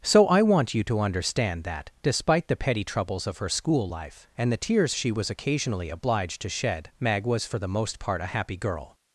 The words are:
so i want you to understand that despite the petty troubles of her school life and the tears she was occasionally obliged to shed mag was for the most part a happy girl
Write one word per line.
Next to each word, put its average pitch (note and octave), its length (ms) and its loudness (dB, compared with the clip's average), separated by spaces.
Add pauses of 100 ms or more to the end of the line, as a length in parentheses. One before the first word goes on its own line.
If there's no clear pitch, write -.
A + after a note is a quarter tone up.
so G#3 240 8
i F#3 140 6
want G3 320 4
you A2 120 2
to A2 140 0
understand F2+ 640 -2
that E2 280 -8 (100)
despite D#3+ 460 0
the C3+ 80 2
petty A2+ 280 -2
troubles F#2+ 440 -4
of F#2+ 100 -6
her F#2 120 -6
school C#3 380 0
life E2 520 -10
and A#2+ 120 0
the A#2 80 2
tears G#3+ 360 2
she - 180 -2
was G#2+ 180 -2
occasionally A2 640 -4
obliged F#2 520 -2
to G#2 60 -6
shed F#2 420 -4 (100)
mag G#2+ 260 2
was A#2 200 0
for - 120 -4
the G2 80 -4
most G2+ 320 -2
part F#2 220 -4
a F2 160 -6
happy F#2+ 240 -4
girl F2+ 400 -6 (160)